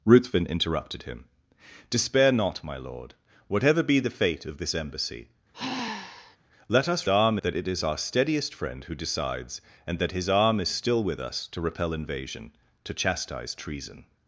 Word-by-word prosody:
Ruthven 120 -7 +7
interrupted 80 0 -2
him: - - -12 0.7
"Despair 135 +3 +5
not, 115 -8 0
my 75 -3 -8
lord! 65 -1 -12 0.3
Whatever 145 - +4
be 140 -2 +5
the 125 -2 -1
fate - - -1
of - - -9
this - - -2
embassy, 80 -4 -5 1.4
let 125 +8 +4
us 175 - 0
arm 105 +2 +5
that 90 -3 -2
it - - -3
is 90 -1 -1
our 75 -2 -1
steadiest 150 +3 +1
friend 65 +2 -7
who - - -8
decides, 65 -1 -4 0.3
and 85 -1 -4
that 90 0 0
his 90 +1 -1
arm 110 +2 +5
is 90 -3 +1
still 120 -2 +1
with 95 - -3
us 65 -2 -5
to 85 - -8
repel 85 0 -2
invasion, 75 -4 -7 0.3
to - - -7
chastise - - -2
treason!" 70 -4 -10
95 Hz, 165 wpm, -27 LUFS, 80-125 Hz, 1.4 s, Ruthven